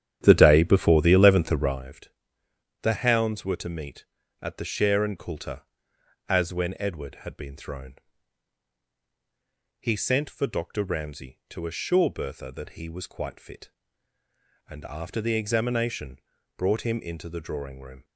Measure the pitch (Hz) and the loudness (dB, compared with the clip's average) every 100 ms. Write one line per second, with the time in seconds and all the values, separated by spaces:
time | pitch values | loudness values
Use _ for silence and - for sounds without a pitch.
0 | _ _ - 92 80 76 82 95 - 80 | _ _ 6 10 10 8 6 4 6 6
1 | 85 92 101 95 80 73 71 67 65 - | 8 8 8 6 0 0 -2 -4 -10 -18
2 | - _ _ _ _ _ _ _ 110 104 | -20 _ _ _ _ _ _ _ -4 0
3 | 123 117 113 107 98 90 - 82 73 - | 0 2 0 -2 -4 -4 -4 -6 -8 -12
4 | _ _ _ _ 85 - - - 104 101 | _ _ _ _ -10 -8 -10 0 2 2
5 | 107 98 - 78 - 65 _ _ _ _ | 0 -6 -8 -8 -8 -10 _ _ _ _
6 | _ _ - 92 87 90 87 - 101 80 | _ _ 0 0 0 -2 -2 -2 -6 -6
7 | 71 - - - 71 67 - 69 67 - | -12 -10 -14 -10 -12 -12 -10 -10 -10 -18
8 | _ _ _ _ _ _ _ _ _ _ | _ _ _ _ _ _ _ _ _ _
9 | _ _ _ _ _ _ _ _ 117 107 | _ _ _ _ _ _ _ _ -4 -4
10 | - 131 151 - 127 87 85 - 92 82 | -2 -2 -2 -6 -4 -4 -4 -6 -4 -4
11 | 76 71 65 - _ - 82 - - 180 | -6 -10 -16 -18 _ -8 -8 -8 0 2
12 | 156 82 69 - 65 65 76 - 82 85 | 2 -2 -8 -8 -12 -10 -12 -12 -10 -10
13 | - - 71 - - - - _ _ _ | -12 -10 -10 -10 -20 -20 -20 _ _ _
14 | _ _ _ _ _ _ _ 76 - 78 | _ _ _ _ _ _ _ -14 -10 -10
15 | 85 113 113 113 104 113 120 120 117 - | -8 -6 -2 -4 -2 -2 -2 -2 -4 -6
16 | 69 65 _ _ _ - 92 107 117 113 | -12 -14 _ _ _ -4 -2 0 -2 -6
17 | - 82 85 82 76 76 67 67 67 65 | -6 -10 -8 -10 -8 -8 -8 -12 -16 -18
18 | _ | _